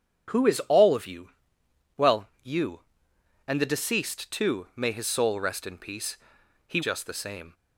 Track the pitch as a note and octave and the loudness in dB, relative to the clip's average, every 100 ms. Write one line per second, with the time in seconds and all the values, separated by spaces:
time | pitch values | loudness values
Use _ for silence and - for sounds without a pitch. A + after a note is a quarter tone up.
0 | _ _ - A#3 C4 D3 - D#3+ G#3 B2 | _ _ -2 2 4 2 4 8 8 6
1 | F#2 F2 F#2 _ _ _ _ _ _ - | -4 -14 -16 _ _ _ _ _ _ 2
2 | C#3 A2 G#2 _ B2+ D#3 B2 F2 _ _ | 4 4 -2 _ -8 -4 -4 -6 _ _
3 | _ _ _ _ - C#3+ C#3+ D3 - A3+ | _ _ _ _ -6 -2 0 -2 -2 -2
4 | - - - - G#3 G#2 F2+ - B2 A2 | -4 -10 -12 -4 -2 -2 -8 -4 -4 -4
5 | A2+ - A#2 G2+ F#2+ - F#2+ F2+ - G#2 | -6 0 0 0 -4 -6 -12 -12 -14 -10
6 | - - _ _ _ _ _ F3 A2+ F#2+ | -10 -12 _ _ _ _ _ -4 -2 -4
7 | - - G2+ G2 E2 _ _ | -8 -10 -10 -12 -16 _ _